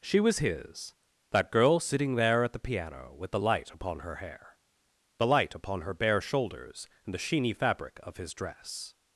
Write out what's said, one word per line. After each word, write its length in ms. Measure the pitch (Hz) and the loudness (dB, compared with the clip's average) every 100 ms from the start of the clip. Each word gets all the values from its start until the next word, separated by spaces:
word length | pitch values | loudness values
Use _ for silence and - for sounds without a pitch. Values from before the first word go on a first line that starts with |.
She 180 | - 196 | 4 4
was 200 | 220 - | 4 2
his, 540 | 139 82 - - - _ _ _ _ | 0 -2 -8 -14 -16 _ _ _ _
that 200 | 101 90 | 2 4
girl 280 | 113 127 165 | 6 6 6
sitting 360 | - 139 143 | 2 -2 0
there 280 | 123 113 117 | 2 4 4
at 100 | 120 | 2
the 60 | - | -2
piano 540 | 123 107 80 65 64 69 | -4 -4 -4 -10 -14 -12
with 140 | 95 | -4
the 80 | 104 | 0
light 320 | 104 104 - | 2 2 -2
upon 300 | 82 92 78 | -8 -8 -6
her 160 | 85 - | -8 -10
hair, 420 | 90 - - _ _ _ _ _ _ _ | -12 -14 -18 _ _ _ _ _ _ _
the 80 | 117 | 2
light 300 | 139 92 | 4 2
upon 260 | 85 - 95 | -6 -6 -4
her 120 | 85 | -4
bare 280 | 92 110 104 | 0 2 2
shoulders 680 | - 143 110 67 64 - - _ | 2 -2 -2 -8 -14 -16 -18 _
and 80 | - | -8
the 60 | 90 | -6
sheeny 360 | - 160 123 | -2 0 2
fabric 460 | 101 127 101 67 - | 2 0 0 -6 -12
of 140 | - - | -14 -12
his 180 | 87 | -12
dress. 600 | - 90 - - - - _ _ | -8 -10 -10 -14 -12 -14 _ _